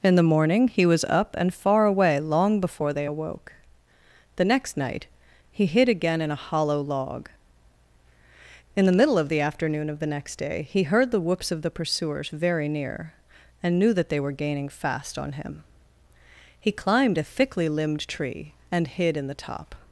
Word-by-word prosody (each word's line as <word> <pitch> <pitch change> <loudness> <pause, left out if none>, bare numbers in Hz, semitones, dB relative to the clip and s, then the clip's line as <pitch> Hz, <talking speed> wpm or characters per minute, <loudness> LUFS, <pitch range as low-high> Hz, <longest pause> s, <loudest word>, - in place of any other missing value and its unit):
In 190 -2 +6
the 175 - +7
morning 165 +9 +5
he 225 -6 +2
was 170 -2 +4
up 210 +2 +1
and 180 +1 0
far 210 +4 +4
away 190 -8 +4
long 170 +8 +2
before 155 -5 -2
they 145 0 -3
awoke. 150 +2 -7 0.8
The 180 - +2
next 250 +2 +1
night 135 -4 -5 0.4
he 205 - +1
hid 245 +7 +4
again 165 -7 +1
in 155 - -3
a 145 -3 -6
hollow 150 -2 0
log. 140 -2 -6 1.5
In 195 -1 +5
the 185 - +5
middle 250 - +5
of 155 -3 +1
the 155 0 +1
afternoon 150 +1 -2
of 150 - -8
the 155 - -4
next 145 -1 -6
day 145 0 -6
he 195 -1 +2
heard 245 +7 +3
the 220 -4 +1
whoops 180 +2 -2
of 170 -3 -4
the 170 - -2
pursuers 160 -2 -3
very 160 -1 -1
near, 150 +2 -6 0.5
and 175 0 +1
knew 225 +3 +5
that 175 -6 0
they 150 -2 -1
were 140 0 -3
gaining 145 0 -4
fast 140 -1 -6
on - - -7
him. 105 - -12 1.0
He 215 - +1
climbed 215 0 +2
a 155 - 0
thickly 205 - 0
limbed 150 -1 -2
tree, 150 +1 -7 0.2
and 175 -2 0
hid 165 -1 -1
in 145 -2 -4
the 140 - -7
top. 85 - -12
160 Hz, 185 wpm, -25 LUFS, 150-190 Hz, 1.5 s, the